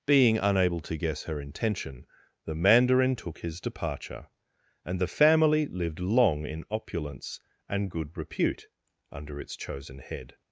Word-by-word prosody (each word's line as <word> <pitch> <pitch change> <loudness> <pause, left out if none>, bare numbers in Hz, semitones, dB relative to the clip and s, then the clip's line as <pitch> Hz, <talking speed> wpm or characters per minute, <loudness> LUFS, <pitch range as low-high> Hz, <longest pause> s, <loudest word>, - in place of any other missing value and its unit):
Being 130 -6 +6
unable 95 -4 +2
to 80 +1 -5
guess - - -3
her 75 -2 -4
intention 70 - -4 0.4
the 80 - -4
mandarin 125 +8 +5
took 85 -8 -9
his 85 0 -6
departure, - - -6 0.6
and 90 0 -4
the 90 - +1
family 155 - +5
lived 85 - -4
long 95 -6 +3
in 80 +2 -6
opulence 85 - -5 0.3
and 100 -1 -2
good 80 -1 -6
repute 80 -3 -2 0.4
under 75 0 -8
its - - -7
chosen 70 0 -8
head. - - -9
90 Hz, 145 wpm, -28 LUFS, 75-115 Hz, 0.6 s, Being